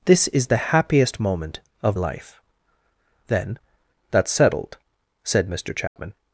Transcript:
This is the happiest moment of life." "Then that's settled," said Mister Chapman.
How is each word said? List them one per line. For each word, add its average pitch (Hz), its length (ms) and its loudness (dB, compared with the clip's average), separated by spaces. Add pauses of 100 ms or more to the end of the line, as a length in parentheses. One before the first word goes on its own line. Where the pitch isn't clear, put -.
This 180 240 4
is 131 180 -2
the - 260 0
happiest 151 460 2
moment 87 400 -4 (240)
of 101 160 0
life." - 480 -8 (880)
"Then 104 300 -2 (540)
that's 95 180 2
settled," - 480 2 (460)
said 95 240 0
Mister - 240 -8
Chapman. - 400 -8 (220)